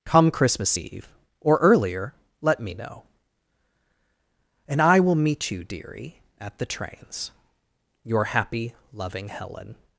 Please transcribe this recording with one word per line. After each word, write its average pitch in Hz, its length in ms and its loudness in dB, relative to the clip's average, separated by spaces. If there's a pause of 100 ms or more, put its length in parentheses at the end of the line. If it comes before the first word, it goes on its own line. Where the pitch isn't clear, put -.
Come 160 260 6
Christmas - 460 0
Eve, - 320 -10 (320)
or 151 180 2
earlier. 113 560 2 (280)
Let 156 180 2
me 98 140 -8
know - 300 -14 (1600)
And 147 120 -2
I 175 200 6
will 180 160 4
meet 151 340 0
you, 90 140 -6
dearie! 104 580 -14 (180)
at 104 200 -12
the - 60 -2
trains. - 680 -12 (720)
Your 110 220 0
happy, 117 480 -4 (180)
loving 95 360 -8
Helen." 101 480 -12 (220)